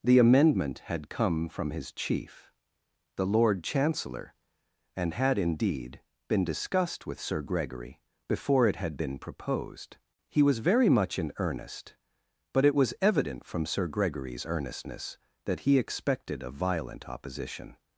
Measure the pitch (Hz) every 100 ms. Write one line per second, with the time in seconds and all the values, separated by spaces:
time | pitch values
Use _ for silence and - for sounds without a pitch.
0 | 120 127 120 131 160 107 71 65 - 85
1 | 76 - 107 82 82 - 78 78 65 -
2 | - 92 - - - _ _ _ _ _
3 | _ - 95 107 117 98 - 139 151 -
4 | - 62 50 _ _ _ _ _ _ -
5 | 87 82 131 110 87 78 107 71 62 67
6 | _ _ _ 104 85 78 - 185 175 -
7 | - 69 - 85 69 90 69 62 60 -
8 | _ _ - 110 - 135 113 90 87 76
9 | 73 67 - - - 123 55 53 - -
10 | _ _ _ 151 143 117 123 240 233 120
11 | 92 - 80 - 90 64 57 - - _
12 | _ _ _ _ _ 135 143 143 131 -
13 | 196 180 80 64 - 87 78 - 90 101
14 | 95 71 65 62 78 82 65 - 71 57
15 | - - _ _ - 90 139 139 - -
16 | - 131 - 69 64 69 92 87 62 57
17 | - 60 69 67 64 - 53 55 _